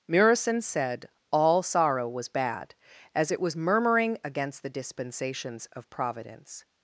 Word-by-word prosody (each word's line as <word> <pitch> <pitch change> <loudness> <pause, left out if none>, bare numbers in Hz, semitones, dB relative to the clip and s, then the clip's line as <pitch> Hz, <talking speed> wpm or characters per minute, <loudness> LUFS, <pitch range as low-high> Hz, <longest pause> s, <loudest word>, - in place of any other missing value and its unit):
Murison 230 +6 +5
said, 130 - -3 0.2
all 160 +4 +5
sorrow 155 -9 +2
was 120 0 -7
bad, 130 +1 -4 0.4
as 155 0 +1
it - - -1
was 175 -3 -2
murmuring 225 +6 +3
against 140 -1 -5
the 135 - -8
dispensations 130 -2 -7
of - - -15
Providence. - - -8
155 Hz, 130 wpm, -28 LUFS, 130-190 Hz, 0.4 s, Murison